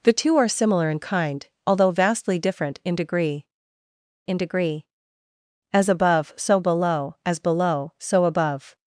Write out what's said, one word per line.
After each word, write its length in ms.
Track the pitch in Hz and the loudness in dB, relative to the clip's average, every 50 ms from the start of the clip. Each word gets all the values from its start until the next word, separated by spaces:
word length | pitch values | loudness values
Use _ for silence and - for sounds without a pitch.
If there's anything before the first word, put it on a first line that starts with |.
| - | 2
The 100 | 233 226 | 2 0
two 220 | - - 311 320 | 2 0 0 2
are 100 | 302 247 | 2 0
similar 420 | 214 - - 220 214 196 175 165 156 | 0 -2 -2 0 0 0 0 0 -2
in 100 | 151 156 | -2 -4
kind, 460 | - - 208 180 165 147 139 139 - _ _ _ _ | -6 -4 -4 -2 -2 -4 -6 -8 -12 _ _ _ _
although 240 | - 196 185 196 190 | -2 2 4 2 2
vastly 480 | 170 185 185 202 226 - - - 185 175 | 4 2 2 2 0 -2 -2 -4 -4 -2
different 400 | - 185 185 - 165 143 135 - _ | -2 -4 -4 -2 -6 -6 -6 -6 _
in 120 | 180 175 | -4 -4
degree 500 | 175 170 - 180 175 165 151 147 147 - _ _ _ _ _ _ _ _ _ _ _ _ _ _ _ _ | -4 -4 -2 -2 -2 0 -2 -2 -6 -10 _ _ _ _ _ _ _ _ _ _ _ _ _ _ _ _
in 120 | - 185 | -6 -4
degree. 480 | 175 180 160 - 185 180 160 151 151 - _ _ _ _ _ _ _ _ _ _ _ _ _ _ _ _ _ | -4 -4 -4 -2 -2 -2 -2 -4 -6 -10 _ _ _ _ _ _ _ _ _ _ _ _ _ _ _ _ _
"As 180 | - 196 190 196 | 0 2 2 2
above, 440 | 190 165 185 180 170 160 147 - - | 2 2 4 4 4 2 0 -2 -10
so 240 | - - - 202 190 | -8 0 2 2 2
below; 560 | 175 180 170 170 180 175 165 151 139 139 - _ _ | 2 0 0 2 2 0 0 -2 -4 -6 -10 _ _
as 140 | 175 175 160 | -4 -4 -2
below, 520 | - 180 165 170 180 180 160 143 139 - _ _ | 0 0 0 2 2 0 0 -2 -4 -8 _ _
so 260 | - - 202 185 180 | -6 0 2 2 2
above." 520 | 175 156 180 160 151 143 135 - - _ _ _ _ | 2 2 0 0 0 -2 -6 -10 -18 _ _ _ _